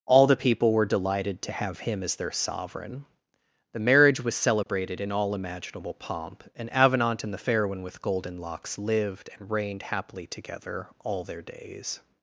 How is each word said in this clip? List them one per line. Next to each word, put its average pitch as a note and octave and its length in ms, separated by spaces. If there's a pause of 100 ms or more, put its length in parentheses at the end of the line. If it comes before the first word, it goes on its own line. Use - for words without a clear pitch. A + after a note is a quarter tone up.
All C3+ 220
the C3+ 80
people A#2 380
were A2 120
delighted F#2+ 580
to - 80
have F#2+ 300
him G2+ 220
as F2 120
their F2 160
sovereign. F2+ 720 (680)
The A2+ 60
marriage C3 420
was A#2+ 140
celebrated F#2+ 640
in G2+ 120
all G2+ 220
imaginable F2+ 600
pomp, - 500 (120)
and A#2 180
Avenant B2 500
and G#2 100
the F#2+ 40
Fair G#2+ 320
One F#2+ 160
with F#2 180
Golden F2+ 380
Locks E2+ 400
lived G#2 580
and G2+ 140
reigned G#2 320
happily F#2+ 420
together F#2 640 (120)
all G2 240
their E2+ 180
days. - 580 (220)